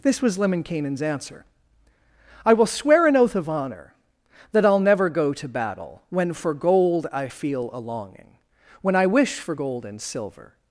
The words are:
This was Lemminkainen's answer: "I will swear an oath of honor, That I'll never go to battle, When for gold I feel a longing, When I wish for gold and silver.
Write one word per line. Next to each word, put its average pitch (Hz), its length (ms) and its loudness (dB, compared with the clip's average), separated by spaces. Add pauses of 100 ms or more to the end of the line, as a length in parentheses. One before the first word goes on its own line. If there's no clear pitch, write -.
This 269 200 0
was 214 160 0
Lemminkainen's 160 640 -2
answer: 143 440 -6 (1000)
"I 220 80 6
will 226 120 4
swear 302 400 4
an 294 100 4
oath 247 200 4
of 165 140 -2
honor, 131 440 -8 (580)
That 214 140 4
I'll 196 140 6
never 190 300 4
go 151 240 0
to 143 140 -10
battle, 104 640 -8
When 180 240 -2
for 156 200 -4
gold 170 580 2
I 135 160 -6
feel 127 480 -6
a 123 60 -10
longing, 113 580 -12 (440)
When 190 140 0
I 190 120 4
wish 240 320 2
for 165 160 -6
gold 135 320 -6
and 104 160 -14
silver. 87 560 -12 (140)